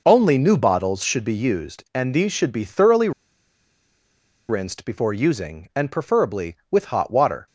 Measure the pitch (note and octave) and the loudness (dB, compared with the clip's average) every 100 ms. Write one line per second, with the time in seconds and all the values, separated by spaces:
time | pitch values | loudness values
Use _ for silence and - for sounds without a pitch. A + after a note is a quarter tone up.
0 | E3 A#3+ G3+ C3+ D#3 F#3 G#2 F2+ F#2+ G2 | 6 6 6 4 4 4 2 2 0 -4
1 | - C3 G#2+ G#2+ B2+ F2+ D#2 - _ C3 | -4 -4 -4 -2 -2 -4 -6 -16 _ -6
2 | B2+ C#3 G3+ - D3 A2 G2+ - G#3 A#3 | -2 -2 -2 -2 -4 -4 -6 2 4 4
3 | A3 - _ _ _ _ _ _ _ _ | 0 -4 _ _ _ _ _ _ _ _
4 | _ _ _ _ - G#2+ F#2 - - A2+ | _ _ _ _ -6 -4 -4 -10 -12 -4
5 | A2+ G#2 D3+ A#2+ E2 D#2+ E2+ - C#3+ E3+ | -4 0 -2 -2 -8 -12 -8 -6 -4 -6
6 | - A#3 C#3+ G2+ E2+ - _ G3 - G#2+ | -2 0 0 -4 -8 -12 _ -4 -2 -4
7 | - B2 C#3 D2 - | 0 0 0 -2 -12